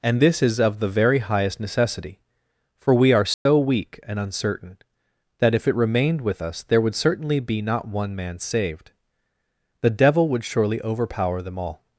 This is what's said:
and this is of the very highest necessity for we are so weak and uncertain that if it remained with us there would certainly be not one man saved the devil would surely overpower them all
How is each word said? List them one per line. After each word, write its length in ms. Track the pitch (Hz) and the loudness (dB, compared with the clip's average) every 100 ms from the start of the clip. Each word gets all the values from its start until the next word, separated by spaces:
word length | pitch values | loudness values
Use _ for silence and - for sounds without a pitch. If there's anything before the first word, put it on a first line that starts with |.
and 160 | 120 120 | 0 4
this 220 | 151 160 | 4 4
is 180 | 127 113 | 0 2
of 200 | 110 104 | 0 2
the 80 | 104 | -2
very 320 | 104 113 135 | 2 2 2
highest 400 | 107 104 98 - | 0 0 -2 -4
necessity 600 | 107 - 120 - 85 - _ _ _ _ _ _ | -6 -2 -2 -4 -12 -16 _ _ _ _ _ _
for 160 | - | 2
we 200 | 120 131 | 6 6
are 120 | 113 | 6
so 340 | 104 - 139 147 | 2 -2 2 2
weak 400 | 135 120 - - | 2 -2 -4 -14
and 140 | - 104 | -8 -6
uncertain 640 | 98 - 107 98 92 95 _ _ _ _ _ _ | -6 -4 -4 -6 -12 -20 _ _ _ _ _ _
that 180 | 117 | 2
if 120 | 113 - | 2 0
it 80 | |
remained 460 | 120 113 117 147 165 | 0 0 2 0 -2
with 220 | 113 95 | -4 -4
us 220 | 82 - | -6 -8
there 180 | - 113 | 0 2
would 140 | 113 107 | 2 0
certainly 440 | 156 107 151 143 | -2 -2 -4 -4
be 220 | 120 110 | -2 -4
not 260 | 107 117 117 | -2 -4 -4
one 280 | 104 101 95 | -6 -6 -6
man 240 | 90 87 | -8 -10
saved 520 | - 117 92 78 - _ _ _ _ _ _ _ _ _ | -4 -2 -2 -6 -16 _ _ _ _ _ _ _ _ _
the 80 | 120 | -2
devil 400 | 107 135 156 165 | 4 4 4 0
would 160 | 120 - | -2 -2
surely 340 | 120 107 110 | 0 0 -2
overpower 640 | 110 110 117 - 92 92 | -4 -4 -4 -2 -2 -2
them 160 | 90 90 | -6 -8
all 260 | 87 80 _ | -8 -10 _